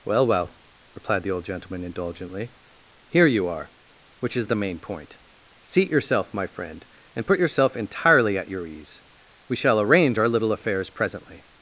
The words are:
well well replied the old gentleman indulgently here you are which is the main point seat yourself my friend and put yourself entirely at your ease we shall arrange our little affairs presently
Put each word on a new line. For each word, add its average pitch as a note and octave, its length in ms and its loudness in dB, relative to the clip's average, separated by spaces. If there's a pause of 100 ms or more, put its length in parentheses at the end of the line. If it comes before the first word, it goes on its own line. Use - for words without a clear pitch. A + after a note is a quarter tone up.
well A#2 220 2
well F2+ 260 0 (440)
replied G2 280 -2
the G2 80 -2
old F2 140 -4
gentleman F2+ 380 -8
indulgently F2+ 680 -8 (560)
here E3+ 200 4
you G#2 200 2
are D#2 240 -6 (480)
which - 160 -4
is A#2 120 -2
the A2+ 80 0
main G2 240 -4
point D#2 400 -12 (420)
seat - 280 0
yourself B2+ 440 0
my G2 140 -4
friend D#2+ 380 -12 (300)
and A#2 120 -4
put F#3+ 140 2
yourself C#3+ 360 2
entirely A2+ 640 4
at F#2 100 -4
your F#2 180 -6
ease D2+ 360 -16 (480)
we B2+ 80 -2
shall A2 240 4
arrange B2 380 4
our A2+ 120 4
little A2+ 220 2
affairs F#2+ 400 -2
presently F#2 540 -6 (160)